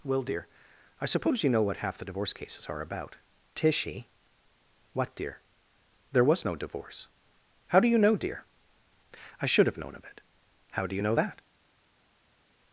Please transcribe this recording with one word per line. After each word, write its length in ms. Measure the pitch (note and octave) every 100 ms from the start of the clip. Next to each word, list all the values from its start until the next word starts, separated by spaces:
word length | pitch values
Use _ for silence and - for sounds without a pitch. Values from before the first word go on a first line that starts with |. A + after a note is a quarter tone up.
"Well, 200 | C#3 C3+
dear, 240 | A2+ E2+ - - - - - _
I 60 |
suppose 380 | - E3 D#4+ B3
you 80 | C#3+
know 100 | A#2
what 160 | G2+ -
half 220 | G2+ -
the 60 |
divorce 280 | F#2 F2+ G2+
cases 320 | - - -
are 160 | - D#2
about?" 360 | D#2+ F#2+ D2+ - _ _ _
"Tishy!" 540 | - D#3 D3+ E2 E2+ - _ _ _ _ _ _ _ _
"What, 200 | B2+ B2+
dear?" 280 | - D2 - _ _ _ _ _ _ _
"There 100 | C3
was 220 | B2+ D#3+ G2+
no 100 | D#2+
divorce!" 540 | D#2 C#2 - - - _ _ _ _ _ _
"How 120 | F3+
do 80 | A#3
you 100 | A#3
know, 180 | G3+ G#3
dear?" 300 | - - - _ _ _ _ _ _ - - -
"I 40 | C3+
should 200 | - D3
have 120 | E2
known 180 | C#2+ C#2+
of 100 | -
it." 160 | - _ _ _ _ _
"How 160 | - F#2+
do 100 | F#2+
you 60 |
know 160 | G#2
that?" 280 | A#2 G3 - _ _ _ _ _ _ _ _ _ _ _ _ _